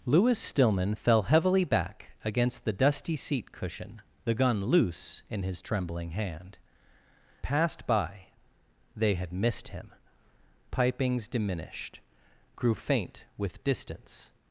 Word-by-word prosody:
Lewis 215 Hz, -, +5 dB
Stillman 105 Hz, -, +4 dB
fell 110 Hz, 0 st, +4 dB
heavily 185 Hz, -, +5 dB
back 100 Hz, -, -1 dB, 0.2 s
against 120 Hz, +3 st, 0 dB
the 110 Hz, -, +1 dB
dusty 145 Hz, -, +2 dB
seat 140 Hz, -4 st, -1 dB
cushion, -, -, -9 dB, 0.2 s
the 115 Hz, -, +2 dB
gun 120 Hz, -4 st, +2 dB
loose 125 Hz, -, +1 dB
in 100 Hz, -3 st, -4 dB
his 95 Hz, -1 st, -4 dB
trembling 85 Hz, -4 st, -4 dB
hand. 90 Hz, -1 st, -6 dB, 0.8 s
Passed 155 Hz, +5 st, 0 dB
by; 100 Hz, -4 st, 0 dB, 0.7 s
they 105 Hz, -3 st, +2 dB
had 90 Hz, 0 st, -6 dB
missed 115 Hz, +5 st, 0 dB
him. -, -, -11 dB, 0.8 s
Pipings 125 Hz, -2 st, 0 dB
diminished, 100 Hz, -9 st, -4 dB, 0.5 s
grew 120 Hz, -2 st, +2 dB
faint 110 Hz, -, -2 dB
with -, -, -5 dB
distance. -, -, -3 dB
110 Hz, 120 wpm, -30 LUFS, 95-130 Hz, 0.8 s, Lewis